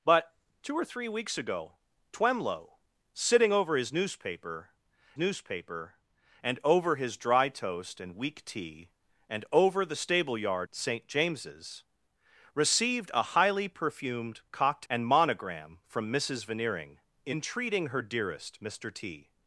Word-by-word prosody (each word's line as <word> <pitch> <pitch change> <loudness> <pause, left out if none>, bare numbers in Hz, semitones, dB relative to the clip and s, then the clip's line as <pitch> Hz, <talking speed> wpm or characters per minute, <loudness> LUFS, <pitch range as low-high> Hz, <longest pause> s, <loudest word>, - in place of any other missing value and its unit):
But, 165 0 +6 0.3
two 285 - -5
or 330 0 0
three 245 -4 -6
weeks 225 +1 -4
ago, - - -5 0.4
Twemlow, - - 0 0.4
sitting 235 -3 +6
over 195 -5 +3
his 125 +2 -2
newspaper 85 - -4 0.5
newspaper, 85 - -4 0.5
and 125 +1 -1
over 175 -2 +5
his 125 -7 -4
dry 125 +5 +5
toast 90 -9 -7
and 90 -1 -12
weak 140 +8 -6
tea, 80 +1 -10 0.4
and 105 -1 -5
over 190 +1 +6
the 155 -4 -6
stable 175 -8 +2
yard 95 -4 -2
Saint 115 -1 -3
James's, 150 -2 -2 0.7
received 230 +8 +4
a - - +4
highly 200 +3 +4
perfumed 125 - -5
cocked - - +1
and 120 -1 -1
monogram 90 - +2
from 110 -1 -5
Missus 135 -3 -1
Veneering, 100 -11 -4 0.3
entreating 205 - -2
her 135 -1 -2
dearest 115 0 -5
Mister - - -8
T. 75 -3 -11
135 Hz, 130 wpm, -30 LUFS, 105-175 Hz, 0.7 s, But